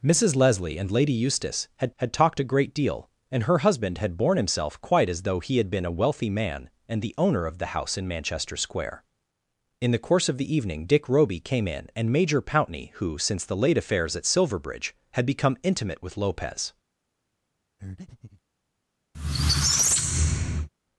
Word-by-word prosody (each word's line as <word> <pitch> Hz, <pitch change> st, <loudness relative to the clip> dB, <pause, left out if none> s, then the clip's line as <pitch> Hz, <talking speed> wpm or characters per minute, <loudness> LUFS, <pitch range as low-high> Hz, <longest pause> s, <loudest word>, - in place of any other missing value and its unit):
Missus 170 Hz, -, +5 dB
Leslie 100 Hz, -12 st, +3 dB
and 100 Hz, -1 st, -4 dB
Lady 140 Hz, +7 st, +3 dB
Eustace 125 Hz, +4 st, -1 dB
had 125 Hz, -2 st, -4 dB
had 125 Hz, -3 st, -4 dB
talked 160 Hz, 0 st, +4 dB
a 135 Hz, -3 st, -2 dB
great 140 Hz, 0 st, +1 dB
deal, 145 Hz, -4 st, -2 dB, 0.2 s
and 125 Hz, -4 st, -1 dB
her 175 Hz, -1 st, +4 dB
husband 115 Hz, -, +1 dB
had 90 Hz, -4 st, -4 dB
borne -, -, +3 dB
himself -, -, -1 dB
quite -, -, +3 dB
as 90 Hz, 0 st, -5 dB
though 95 Hz, -3 st, -1 dB
he 125 Hz, +9 st, -2 dB
had 110 Hz, -6 st, +1 dB
been 95 Hz, -3 st, -2 dB
a 85 Hz, -, -3 dB
wealthy 120 Hz, -, 0 dB
man 95 Hz, -11 st, -4 dB, 0.2 s
and 115 Hz, -2 st, -3 dB
the -, -, -6 dB
owner 85 Hz, -, +2 dB
of 80 Hz, +2 st, -9 dB
the -, -, -6 dB
house -, -, -3 dB
in 95 Hz, -1 st, -5 dB
Manchester 80 Hz, -4 st, -4 dB
Square. -, -, -5 dB, 0.8 s
In 120 Hz, -1 st, +2 dB
the 115 Hz, -, +2 dB
course 180 Hz, 0 st, +2 dB
of 155 Hz, -, -1 dB
the 140 Hz, +3 st, -3 dB
evening 90 Hz, -, -3 dB
Dick 150 Hz, +8 st, +3 dB
Roby 135 Hz, -, +3 dB
came 120 Hz, -2 st, -2 dB
in 70 Hz, -7 st, -7 dB
and 115 Hz, +1 st, -1 dB
Major 150 Hz, -2 st, +3 dB
Pountney, -, -, -1 dB
who -, -, -5 dB
since -, -, -1 dB
the -, -, -5 dB
late -, -, +3 dB
affairs -, -, -1 dB
at -, -, -4 dB
Silverbridge -, -, 0 dB, 0.2 s
had 125 Hz, -, 0 dB
become 135 Hz, -1 st, +1 dB
intimate 155 Hz, -, -2 dB
with 90 Hz, +3 st, -11 dB
Lopez. 100 Hz, -4 st, -4 dB
115 Hz, 170 wpm, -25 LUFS, 95-140 Hz, 0.8 s, Missus